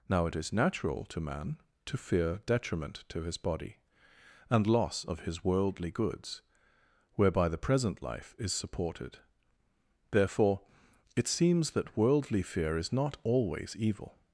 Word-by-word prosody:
Now 90 -3 +4
it 80 - -3
is 80 0 -4
natural - - +1
to - - -8
man 75 - -6 0.3
to 135 - -4
fear 90 -3 0
detriment 120 -11 -2
to 85 - -6
his 85 0 -5
body, - - -5 0.7
and 110 -3 +5
loss 115 0 +3
of - - -6
his 85 0 -7
worldly 95 -2 +1
goods, - - -4 0.7
whereby 95 -3 +5
the 80 0 -4
present 125 -1 +1
life - - -9
is - - -2
supported. 85 -2 -4 0.9
Therefore 100 0 +4 0.5
it 120 0 +2
seems 170 -3 +4
that - - -3
worldly 115 -3 +4
fear 80 -3 -1
is 80 - -3
not 140 +3 0
always 115 -6 0
evil. 110 -1 -2
95 Hz, 140 wpm, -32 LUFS, 85-120 Hz, 0.9 s, and